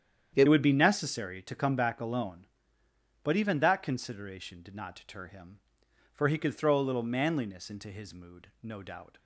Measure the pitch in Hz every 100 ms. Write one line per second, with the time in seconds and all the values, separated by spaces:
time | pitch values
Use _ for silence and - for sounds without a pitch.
0 | _ _ _ - 139 151 143 139 175 202
1 | 151 - 95 95 - 110 139 131 120 -
2 | 113 123 104 87 95 _ _ _ _ _
3 | _ _ 147 180 208 156 160 190 - 123
4 | - 104 101 95 - 90 87 98 95 85
5 | - 101 90 92 87 104 _ _ _ _
6 | _ _ 147 156 151 - 151 143 135 127
7 | 117 123 151 160 110 92 - 104 107 98
8 | 101 90 87 87 - _ 113 107 92 87
9 | 82 _